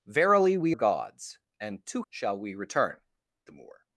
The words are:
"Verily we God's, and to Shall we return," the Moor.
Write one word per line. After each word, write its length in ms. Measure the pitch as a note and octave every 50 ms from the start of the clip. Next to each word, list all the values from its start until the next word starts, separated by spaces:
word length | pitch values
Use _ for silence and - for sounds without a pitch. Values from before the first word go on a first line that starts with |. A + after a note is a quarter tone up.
| _
"Verily 520 | G2+ G#2+ D3 E3+ G3 G3+ G3+ F#3+ F#3 F#3+
we 180 | F#3 E3 E3
God's, 680 | E3 - A#2+ G#2 F2+ C#2+ A1 - _ _ - - - _ _ _ _ _
and 260 | G#2+ G#2+ - G2 _
to 160 | - - B3+ - _
Shall 300 | - - B2+ G#2+ G2+ G2
we 160 | G#2 G#2 F#2+
return," 440 | G2 G2+ - - C#3+ A#2+ E2+ - _ _ _ _ _ _ _ _ _ _
the 60 | -
Moor. 300 | D2 C#2 B1 - - _ _ _ _